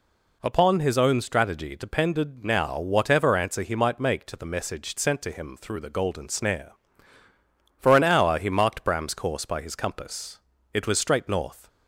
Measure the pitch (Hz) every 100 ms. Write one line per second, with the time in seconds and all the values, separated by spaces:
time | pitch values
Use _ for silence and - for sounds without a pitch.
0 | _ _ _ _ - - 185 190 147 127
1 | 131 127 - 117 110 80 76 71 - -
2 | 160 156 147 131 104 110 78 69 90 101
3 | 107 147 143 95 87 - 90 113 120 120
4 | 131 98 - - 85 87 - - - -
5 | - 143 90 85 76 64 - 107 73 78
6 | 95 - 71 - 107 85 69 _ _ _
7 | _ - _ _ _ _ _ _ 131 135
8 | 165 165 87 78 98 95 110 - - 82
9 | 76 - 92 76 - 80 80 - 104 -
10 | - - - - _ _ _ 107 - 101
11 | - 135 - 98 67 - - _